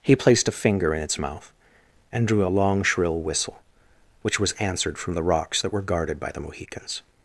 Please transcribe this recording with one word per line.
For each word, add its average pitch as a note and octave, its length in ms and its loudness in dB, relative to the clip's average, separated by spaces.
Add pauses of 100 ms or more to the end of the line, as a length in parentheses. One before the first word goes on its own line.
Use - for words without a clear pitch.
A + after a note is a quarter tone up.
He C3+ 140 6
placed - 320 4
a A2 40 2
finger F#2 420 0
in D#2 80 -2
its D2+ 180 -6
mouth, D2 320 -8 (640)
and A#2 140 0
drew G#2 200 2
a F#2 40 2
long, G2 320 4
shrill E2+ 400 0
whistle, - 400 -6 (600)
which - 180 -2
was G2 140 0
answered F#2 440 -4
from - 160 -6
the E2+ 80 -2
rocks E2 400 0
that G2 140 -4
were G2+ 100 -2
guarded E2 380 -2
by D2+ 120 -6
the - 80 -10
Mohicans. - 640 -12 (220)